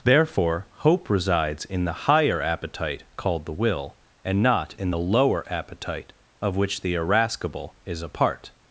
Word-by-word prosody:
Therefore 105 - +4
hope 170 +4 +3
resides 85 -6 +1
in 90 -2 -2
the 85 - -2
higher 150 - +3
appetite 85 0 -3
called 85 -5 -2
the 80 - -7
will, 85 -6 -2 0.3
and 95 +2 +1
not 125 +1 +2
in 95 -2 -2
the 85 -1 -1
lower 115 +11 +3
appetite, - - -7 0.3
of 100 -3 -1
which 100 0 0
the 90 -1 -1
irascible 110 +7 0
is 85 -1 -6
a 80 - -8
part. - - -1
95 Hz, 160 wpm, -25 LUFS, 85-115 Hz, 0.3 s, Therefore